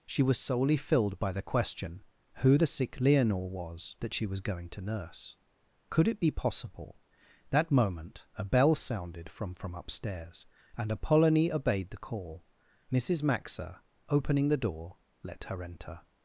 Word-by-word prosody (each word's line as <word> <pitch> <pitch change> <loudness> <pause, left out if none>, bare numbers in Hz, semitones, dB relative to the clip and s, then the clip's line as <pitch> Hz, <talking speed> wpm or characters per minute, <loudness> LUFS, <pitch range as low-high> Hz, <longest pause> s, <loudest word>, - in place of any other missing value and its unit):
She 140 - +1
was 130 -2 +5
solely 135 +4 +4
filled 125 - 0
by 95 - -3
the 95 - -6
question 85 +5 -1 0.3
who 135 +1 +5
the 165 +3 +4
sick 130 -2 +2
Leonore 115 -9 +3
was 85 -1 -5
that 115 - -6
she 110 - +1
was 95 0 -6
going 85 -4 -7
to 100 - -9
nurse. 95 -4 -6 0.5
Could 160 - +2
it 225 -1 -1
be 165 - +2
possible? - - -2 0.5
That 155 +4 +1
moment 95 - -1
a 105 - -7
bell 130 +10 +4
sounded 85 - +2
from 95 -5 -9
from 90 0 -10
upstairs, 90 -1 -2 0.3
and 110 -2 -5
Apollonie 155 +7 +3
obeyed 125 - -2
the - - -13
call. 85 -7 -11 0.5
Missus 140 +6 +3
Maxa, 135 -6 0 0.3
opening 145 0 +1
the 150 - +2
door, 90 - -7 0.2
let - - -11
her 95 -2 -8
enter. 85 -1 -13
110 Hz, 160 wpm, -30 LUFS, 90-140 Hz, 0.5 s, was